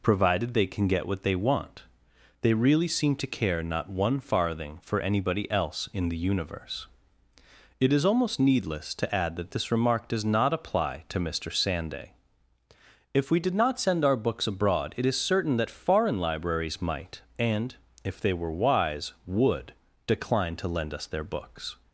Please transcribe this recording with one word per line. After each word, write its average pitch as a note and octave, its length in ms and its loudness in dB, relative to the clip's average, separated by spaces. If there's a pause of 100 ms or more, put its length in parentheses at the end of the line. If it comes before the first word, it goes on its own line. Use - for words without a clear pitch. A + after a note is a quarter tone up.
Provided G2+ 540 2
they G#2 120 4
can G2+ 200 0
get F2+ 200 0
what F#2+ 140 -4
they F#2+ 140 0
want, G2+ 480 -2 (580)
they A2+ 140 4
really D3 320 4
seem D3 300 0
to C#3 100 -6
care F2 340 -2
not E2 280 -4
one G2+ 300 0
farthing E2 600 -2
for - 180 -4
anybody G2 520 0
else F2+ 420 -2
in F#2 160 -2
the E2+ 80 -4
universe. F2 720 -4 (920)
It C3 140 4
is D3 120 2
almost A3+ 340 2
needless A#2+ 560 0
to - 200 -2
add E2+ 200 0
that E2+ 160 -8
this - 200 -4
remark A#2 360 0
does G#2+ 180 -4
not A2 280 2
apply D#2 560 -4
to F#2+ 100 -2
Mister E2 320 -4
Sanday. E2 640 -4 (1000)
If C#3 160 2
we E3+ 100 4
did F3 140 -2
not A#3+ 260 2
send F3 240 2
our C#3 120 4
books A2+ 320 -2
abroad, F#2+ 500 2
it B2+ 80 0
is B2+ 140 2
certain D#3+ 380 2
that A2+ 120 0
foreign F#3+ 500 2
libraries E2 600 0
might, D#2+ 400 -4 (160)
and, A#2 380 0 (280)
if - 160 -6
they G2 140 2
were E2+ 180 -2
wise, E2+ 600 0 (140)
would, F#2+ 460 0 (340)
decline G2 480 0
to - 120 -6
lend D#2+ 280 -2
us D2 100 -8
their D#2 200 -6
books. - 520 -10 (180)